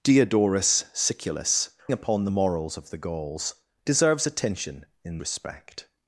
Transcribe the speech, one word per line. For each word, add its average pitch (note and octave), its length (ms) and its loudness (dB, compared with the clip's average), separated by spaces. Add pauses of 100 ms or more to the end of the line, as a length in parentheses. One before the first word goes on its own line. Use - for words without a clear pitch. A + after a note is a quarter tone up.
Diodorus G#2 880 4
Siculus, - 760 -2 (220)
upon A2 320 0
the G2 80 -2
morals F2+ 480 0
of D#2 140 -16
the - 80 -10
Gauls, D#2 560 -8 (300)
deserves D3+ 420 2
attention E2 580 -4 (180)
in E2 160 -8
respect. - 680 -12 (200)